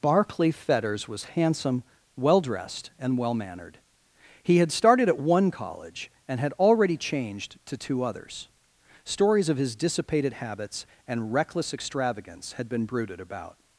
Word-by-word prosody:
Barclay 170 +1 +3
Fetters 110 -8 -1
was 105 -2 -10
handsome, 155 -6 0 0.3
well 155 +9 +5
dressed 115 - -7
and 130 0 -1
well 120 -1 -1
mannered. 90 -6 -9 0.7
He 175 - +6
had 170 -2 +4
started 235 - +6
at - - +3
one 175 +6 +4
college, - - -11 0.2
and 130 -2 -4
had 145 +1 -2
already 200 -3 +5
changed 110 -11 -5
to - - -8
two 130 -2 -4
others. 120 -4 -8 0.6
Stories 200 -3 +3
of 155 - +2
his 130 -4 -2
dissipated 150 -2 -1
habits 105 -3 -8 0.2
and 115 -2 -5
reckless 160 +3 -1
extravagance 120 - -5
had 125 -3 -8
been 120 -2 -2
bruited 110 -4 -5
about. 95 - -13
130 Hz, 150 wpm, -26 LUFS, 115-165 Hz, 0.7 s, He